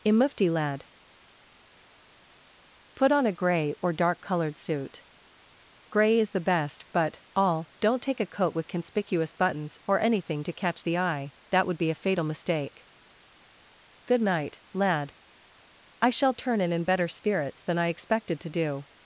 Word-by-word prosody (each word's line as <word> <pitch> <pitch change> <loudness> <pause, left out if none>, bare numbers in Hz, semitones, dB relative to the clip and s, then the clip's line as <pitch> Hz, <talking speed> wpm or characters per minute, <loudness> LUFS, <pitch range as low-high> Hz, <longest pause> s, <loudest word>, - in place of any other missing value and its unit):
"In 215 0 +5
mufti, 245 -7 +3
lad. 150 -4 -2 2.1
Put 270 +2 +5
on 285 -4 +4
a 215 - +3
gray 175 -5 +1
or 175 -1 +1
dark 175 +1 +1
coloured 165 -5 -2
suit. 140 -5 -5 0.8
Gray 215 +2 +5
is 215 -2 +1
the 190 -4 -2
best; 160 -6 0
but, 165 -3 0
all, 170 -4 +2
don't 235 +3 +2
take 270 -3 -1
a 215 - +1
coat 180 -2 -1
with 165 -1 -3
conspicuous 175 -2 -2
buttons 150 -5 -2
or 195 0 +3
anything 180 -10 0
to 175 - -3
catch 175 -2 -2
the 170 0 0
eye, 145 -6 -2 0.2
that 185 0 +4
would 180 -3 -2
be 165 -1 +1
a 160 - -1
fatal 190 -3 0
mistake. 155 -2 -3 1.2
Good 245 -1 +3
night, 175 -8 -1
lad; 175 -7 +1 0.9
I 235 - +7
shall 260 +1 +4
turn 235 -3 -1
in 175 -2 +1
in 170 0 0
better 185 -1 +2
spirits 170 -6 -2
than 175 -1 -1
I 170 0 +2
expected 175 -1 -2
to 165 - -5
do." 150 -4 -2
175 Hz, 160 wpm, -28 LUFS, 160-205 Hz, 2.1 s, I